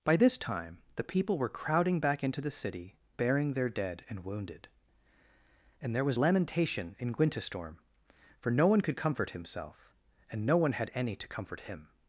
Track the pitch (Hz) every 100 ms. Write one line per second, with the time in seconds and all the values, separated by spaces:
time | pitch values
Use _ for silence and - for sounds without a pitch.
0 | - 160 247 - - 95 82 87 _ -
1 | - 185 190 170 123 - - 156 175 175
2 | 143 143 135 135 143 - 104 90 90 _
3 | _ - 120 143 147 131 127 110 95 87
4 | - 101 90 104 95 - - _ _ _
5 | _ _ _ _ _ _ _ _ 131 117
6 | 139 120 151 190 170 - 165 - 85 -
7 | 120 117 156 120 - 92 82 78 _ _
8 | _ _ - _ 120 120 175 214 185 135
9 | 156 135 101 87 87 87 76 - - _
10 | _ _ _ 110 107 170 156 120 113 123
11 | 120 98 - - 98 87 - 87 76 _